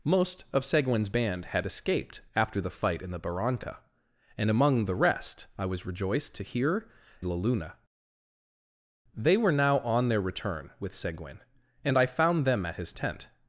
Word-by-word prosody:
Most 180 +3 +2
of 135 0 +2
Seguin's 130 -8 +2
band 100 -5 -1
had - - -1
escaped - - -1 0.2
after 110 -2 +2
the 90 0 -5
fight 85 0 -2
in 90 - -9
the 90 - -6
barranca, 110 +9 -3 0.6
and 105 - 0
among 120 0 +4
the 95 -2 -2
rest, - - +2
I 95 - -2
was 95 -1 -4
rejoiced 100 +10 -2
to 100 - -5
hear, 155 - -1 0.4
La 90 -1 -2
Luna. 100 -3 -2 1.4
They 160 - +4
were 210 -5 +4
now 140 -1 +5
on 120 +1 +1
their 110 -3 +3
return 95 -1 -5
with - - -6
Seguin, - - -6 0.4
and 140 -2 +2
I 130 0 +7
found 160 +3 +2
them 120 -9 +2
at 85 - -5
his - - -5
tent. - - -6
120 Hz, 170 wpm, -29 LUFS, 95-140 Hz, 1.4 s, I